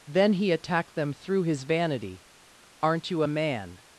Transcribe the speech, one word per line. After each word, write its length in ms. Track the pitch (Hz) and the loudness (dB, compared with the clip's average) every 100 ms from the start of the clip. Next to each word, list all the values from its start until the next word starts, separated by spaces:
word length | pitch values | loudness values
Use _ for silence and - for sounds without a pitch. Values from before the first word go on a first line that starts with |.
| - | 0
Then 260 | 165 208 | 4 4
he 180 | 185 202 | 4 2
attacked 440 | 160 - 170 170 | 0 0 -2 -2
them 180 | - 147 | -4 -4
through 300 | 139 - 190 | -4 -2 0
his 200 | 165 143 | 0 -2
vanity: 640 | 135 160 170 131 104 92 - - - - - - | 0 0 0 -2 -6 -12 -20 -20 -20 -20 -20 -2
"Aren't 260 | 156 165 - | 0 0 -2
you 140 | 170 | 0
a 60 | 151 | 0
man? 540 | 151 156 120 92 92 - | 0 -2 -4 -8 -16 -20